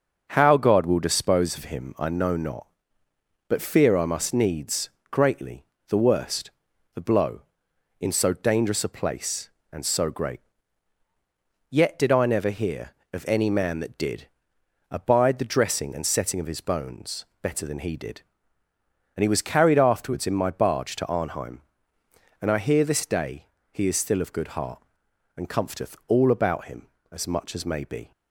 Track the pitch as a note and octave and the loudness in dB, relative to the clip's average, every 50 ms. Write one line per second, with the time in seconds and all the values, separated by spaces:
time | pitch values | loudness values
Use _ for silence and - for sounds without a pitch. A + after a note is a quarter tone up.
0 | _ _ _ _ _ _ - C#3 C#3+ D3 D3 C#3 B2+ B2 G#2+ F#2+ E2 E2+ F2 E2+ | _ _ _ _ _ _ 2 4 6 6 6 6 6 6 6 6 6 4 2 2
1 | D#2+ E2+ - - - - F#2 F2+ F2+ E2+ - - D2+ - E2 C2 B1+ C2 - - | 2 0 -2 0 2 2 4 4 4 0 -2 -10 -10 -10 -10 -8 -8 -10 -8 -6
2 | D2 E2 E2+ F2+ F2+ F2+ F2 E2 D#2+ D2 B1 G#1 - _ _ _ _ _ _ _ | -4 -4 -2 -2 0 0 -2 -2 -4 -6 -6 -8 -14 _ _ _ _ _ _ _
3 | _ _ _ _ _ _ _ _ _ _ F#2+ - - - - E3 D3 A#2+ G2 F2 | _ _ _ _ _ _ _ _ _ _ -4 -4 -4 0 4 6 6 6 6 4
4 | E2 E2 E2 D#2+ - - - B2 A#2 G2 E2+ D#2 C#2 - - - - - _ _ | 2 0 -2 -2 -4 -2 0 2 2 2 0 -4 -6 -6 -6 -6 -6 -8 _ _
5 | _ _ - - C#3+ C#3 A#2+ - - - A#1+ B1+ _ _ _ _ _ _ - G#2 | _ _ 0 2 2 2 2 -2 -10 -12 -12 -14 _ _ _ _ _ _ 0 2
6 | A2+ B2 A2 C#2+ B1+ - - - - - _ _ _ _ _ _ _ _ _ - | 4 4 4 2 -2 -6 -8 -8 -8 -12 _ _ _ _ _ _ _ _ _ -10
7 | E2+ - A2+ G2+ E2+ B1+ A1 - _ _ _ _ _ _ _ _ _ _ _ _ | -2 2 2 2 2 0 -4 -12 _ _ _ _ _ _ _ _ _ _ _ _
8 | - G2+ F2+ - - F#2 F2+ - - A#2 A2 A2 A#2 G#2 G#2 - - F#2+ - - | -6 -4 -2 0 0 0 -2 0 0 0 2 2 0 0 -2 -4 -4 -6 -6 -4
9 | - E2+ B1+ - - - - - - _ _ _ _ _ - D#2 C#2+ - - - | -4 -4 -4 -6 -8 -8 -8 -8 -10 _ _ _ _ _ -14 -8 -6 -4 -2 0
10 | F2 D#2 - - E2 C2+ B1 - _ _ _ _ _ _ _ _ _ _ _ _ | -2 -2 -2 -4 -6 -6 -6 -10 _ _ _ _ _ _ _ _ _ _ _ _
11 | _ _ _ _ _ _ _ _ _ _ _ _ _ _ B2+ D3 E3 E3 - - | _ _ _ _ _ _ _ _ _ _ _ _ _ _ 2 2 2 2 2 0
12 | C#3+ B2+ C3+ B2+ B2 A#2+ A2+ G#2 F#2 G#2 G2+ G#2 A2+ F#2+ D2+ A#1+ B1 - _ _ | 2 4 4 4 4 4 2 2 2 0 -2 0 -4 -4 -4 -6 -10 -14 _ _
13 | _ _ - F2+ - - A2 A2 A2 G#2+ G2+ G2+ F#2+ F2 E2 D#2+ D#2+ - - - | _ _ -12 -8 -2 0 0 2 2 2 2 0 0 -2 -4 -6 -8 -10 -6 -4
14 | D#2 C#2 A1 A1 - _ _ _ _ _ _ _ _ _ _ _ _ _ - F2 | -4 -4 -4 -8 -14 _ _ _ _ _ _ _ _ _ _ _ _ _ -10 -8
15 | _ - A#2+ A#2+ B2 C3 C3+ B2+ B2+ A2+ - C3+ A#2 - - - D2 C#2+ C2 D2 | _ 2 4 6 6 4 2 0 -6 -2 2 2 2 2 0 -6 -6 -6 -8 -6
16 | D#2+ - - A#2 F#2+ - - F#2 E2 D#2 D#2+ - _ - F2+ E2 C2+ B1+ B1 - | -4 -2 -2 0 -2 -2 -4 -4 -4 -6 -8 -6 _ -4 -4 -4 -4 -8 -12 -14
17 | - - - - - _ _ _ - E2+ - - - C#2+ D2 - - F2 D#2+ - | -12 -12 -12 -12 -14 _ _ _ -8 -6 -6 -6 -8 -8 -8 -6 -6 -8 -8 -8
18 | - G#1+ - - _ _ _ _ _ _ _ _ _ _ _ _ _ _ _ _ | -10 -12 -14 -14 _ _ _ _ _ _ _ _ _ _ _ _ _ _ _ _
19 | _ _ _ - G#2 G#2+ G#2+ - - - - D#3 E3 E3 D3+ C#3 C3+ B2+ A2+ - | _ _ _ 0 2 2 2 0 -2 0 2 4 6 6 6 6 6 4 4 0
20 | - - - - - F#2 G2 G2 F#2 F#2+ F2 - A2+ F#2+ D#2 C2+ B1+ - - - | -2 -6 -6 -4 -2 -2 0 0 0 -2 0 2 2 2 2 -2 -4 -8 -8 -8
21 | - - E2+ F2 E2 D2 - D#2 B1 B1 B1 B1 _ _ _ _ _ _ _ _ | -4 -4 -2 -4 -4 -4 -8 -10 -10 -10 -12 -18 _ _ _ _ _ _ _ _
22 | _ _ _ _ _ _ _ _ - G#2 G#2+ G#2+ G2 D3 D3 D3+ D3+ D3 D3 - | _ _ _ _ _ _ _ _ 0 0 0 0 2 2 4 4 4 2 0 -4
23 | - _ - F2+ D#2 C2 C2+ D2 _ _ _ _ _ _ _ - G2+ F#2+ F2 - | -2 _ -2 -2 -2 -4 -8 -14 _ _ _ _ _ _ _ 0 0 0 0 0
24 | - - A2 F#2+ E2+ - - E2 D#2 - - D#2 C#2+ B1+ A#1+ - _ _ _ _ | 0 0 0 0 0 -4 -4 -6 -6 -6 -6 -8 -6 -8 -10 -14 _ _ _ _
25 | _ _ _ _ _ _ _ - F2 - - A#2 G2 D#2 - - B1+ - - - | _ _ _ _ _ _ _ -12 -10 -4 -2 -4 -4 -4 -8 -12 -12 -12 -12 -20
26 | _ - A2+ B2 C3 C3 A#2+ - A2 F#2+ E2+ - - - B1+ A#1 - _ _ _ | _ 0 2 4 4 4 4 2 2 0 0 -2 -6 -14 -16 -16 -18 _ _ _
27 | _ _ E2 E2+ - F#2 F2 E2 - - - - - F2 D#2+ D2+ C#2 _ - A#1+ | _ _ -12 -12 -6 -4 -4 -4 -4 -6 -10 -8 -6 -6 -6 -6 -6 _ -10 -12
28 | A1+ _ _ _ _ _ | -12 _ _ _ _ _